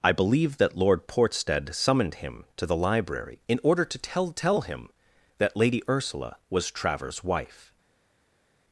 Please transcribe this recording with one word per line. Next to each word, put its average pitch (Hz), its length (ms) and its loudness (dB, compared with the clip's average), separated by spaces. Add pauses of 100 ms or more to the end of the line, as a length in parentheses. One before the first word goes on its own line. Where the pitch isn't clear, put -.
I 90 100 6
believe 135 440 2
that 95 200 2
Lord 92 300 4
Portstead 76 680 0
summoned 127 400 2
him 62 300 -12 (120)
to - 80 -4
the 87 100 2
library 82 720 -2
in 120 140 0
order 170 240 2
to - 140 -12
tell 180 320 -4
tell 175 300 0
him 64 280 -10 (480)
that - 180 0
Lady 117 320 2
Ursula 73 500 -4 (120)
was 90 220 -2
Travers' 73 520 -4
wife." - 480 -6 (1000)